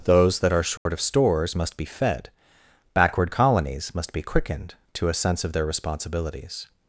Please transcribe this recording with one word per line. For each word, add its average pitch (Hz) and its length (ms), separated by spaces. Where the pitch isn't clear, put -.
Those 90 340
that 92 140
are 85 100
short - 300
of 80 80
stores 87 540
must 85 220
be 78 80
fed; - 460
backward 87 380
colonies 80 640
must 85 200
be 78 80
quickened - 540
to 87 160
a 82 40
sense 87 300
of 85 80
their 80 140
responsibilities. 80 1000